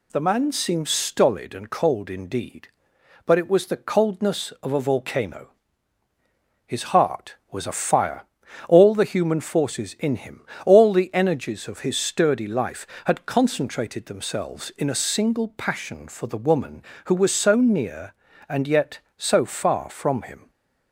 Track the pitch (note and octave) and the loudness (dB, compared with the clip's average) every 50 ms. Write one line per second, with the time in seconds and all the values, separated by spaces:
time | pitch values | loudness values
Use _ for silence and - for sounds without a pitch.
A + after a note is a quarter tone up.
0 | _ _ - D3 D3+ F3+ G3+ A#3+ C#4 D4+ C#4 - - - F3 E3 D#3 - - - | _ _ -6 -2 0 0 0 2 0 -2 -2 -4 -2 -2 -2 -2 -2 -2 -4 -4
1 | - - - - F#3+ C#3 G#2 D2+ B1 - - F#2+ G#2 - - - - E3 C3+ G2+ | -4 -6 2 4 4 4 4 0 -10 -12 -14 -14 -12 -10 -6 0 0 0 0 0
2 | G2+ F2+ F#2 F#2 F#2+ F2 B2+ B2 G2 - _ - - _ _ _ _ _ _ _ | -4 -8 -8 -10 -8 -4 -6 -6 -6 -6 _ -20 -20 _ _ _ _ _ _ _
3 | _ _ - _ _ - E3+ F3 E3+ E3+ G3 F3+ - - F3+ - _ - - G#3 | _ _ -20 _ _ 2 4 4 4 2 0 0 2 -2 -8 -8 _ 0 2 2
4 | A3 G#3+ F#3+ - G#3 G3+ F3+ - - - - _ - C3+ C#3 D3 B2 C#3 C3+ B2+ | 2 2 0 0 -2 -2 -2 -2 -8 -10 -12 _ -6 -2 -2 -2 0 0 -2 -2
5 | C3 - - C#3 A2 F2 D2 - - _ _ _ _ _ _ _ _ _ _ _ | -2 -4 -4 -4 -4 -4 -8 -16 -20 _ _ _ _ _ _ _ _ _ _ _
6 | _ _ _ _ _ _ _ _ _ _ _ _ _ _ B2+ A#2+ - - - F#3 | _ _ _ _ _ _ _ _ _ _ _ _ _ _ -10 -8 -6 2 4 4
7 | C#3+ D#2+ C2 - _ - - _ _ _ - G2 F#2 - - - - - - C3 | 4 4 -2 -10 _ -20 -20 _ _ _ -12 -10 -8 -8 -8 -8 -2 0 2 2
8 | G2+ E2 C#2 C#2 - _ _ _ _ - - - - - F3 E3+ G3 G#3+ A3 G#3 | 2 0 -4 -10 -16 _ _ _ _ -20 -20 -18 2 6 8 10 10 8 6 2
9 | G3 - - F#3 F3 D#3+ D#3+ D#3 - - - E3 D3 B2 - - G#2+ F#2 - _ | -2 0 0 -2 0 0 0 -2 -4 -2 0 0 0 0 -4 -8 -8 -10 -8 _
10 | - D3 B2+ - - - C#2 - _ - - - - - F#3+ G#3+ A3+ G#3+ F#3+ F#3 | -2 -2 -2 -4 -6 -14 -18 -20 _ -20 -20 -6 4 8 8 10 8 8 4 2
11 | F#3 - - F3+ F#3+ F#3+ E3 B2+ - - A2 G2 - - G2+ - - C#3 B2 - | 0 2 0 0 2 2 0 -2 -4 -8 -8 -8 -10 -14 -12 -6 -6 -4 -4 -4
12 | - - - - E3+ D3+ C#3 A2 A2 G2+ G#2+ B2+ A#2+ F2+ - - - - - - | -6 -4 0 2 2 2 2 0 -2 -4 -2 -2 -2 -4 -6 -12 -18 -18 -20 -4
13 | - - F3 - _ - - A#3 C4 A#3+ - - C#3+ A#2 - - A#2 G2+ - A2+ | -2 -2 -2 -2 _ -2 2 2 2 2 0 -4 -6 -4 -4 -6 -6 -6 -8 -12
14 | - - G2+ F#2+ - - - A2 F2 C2+ B1+ C#2 - - - - D3+ C#3+ B2 - | -12 -12 -14 -12 -10 -6 -6 -6 -6 -8 -10 -14 -14 -16 -8 -4 -4 -4 -2 -2
15 | - - - - G#3 A3+ A3+ A#3 A3+ A3 _ - - - - - - - - D2 | -2 -2 -2 0 0 0 0 -2 -4 -6 _ -6 -6 -6 -6 -6 -10 -14 -14 -14
16 | D2+ D#2 - - - A2+ - G#2+ A2+ D3+ D#3+ C#3 - D2+ D2+ - - - - - | -16 -18 -10 -10 -10 -8 -8 -4 2 2 2 2 0 -6 -12 -18 -20 -20 -20 -20
17 | _ - F#3 F3+ G3 F#3 - - - G#3 G#3 A#3+ B3+ A#3+ G#3+ D#3+ A#2 E2+ D2 D#2 | _ -2 0 2 2 0 0 2 4 4 4 6 4 4 4 2 0 -4 -8 -12
18 | F2+ G2+ _ _ _ _ _ - - - D3+ C#3 C3+ C#3 D3+ D3+ C#3+ _ - - | -14 -16 _ _ _ _ _ -20 -12 -6 -4 -4 0 2 2 2 2 _ -10 -20
19 | _ _ _ _ - - G#3+ F3+ B2 - - - - F3+ C#3 F2 C#2 C#2 - - | _ _ _ _ -2 2 2 2 2 0 -6 -2 0 0 0 0 -4 -10 -16 -4
20 | - D3+ C3+ A2+ - - C#2+ C#2 - _ _ _ _ _ _ _ _ _ | -2 -2 -2 -2 -6 -10 -18 -20 -20 _ _ _ _ _ _ _ _ _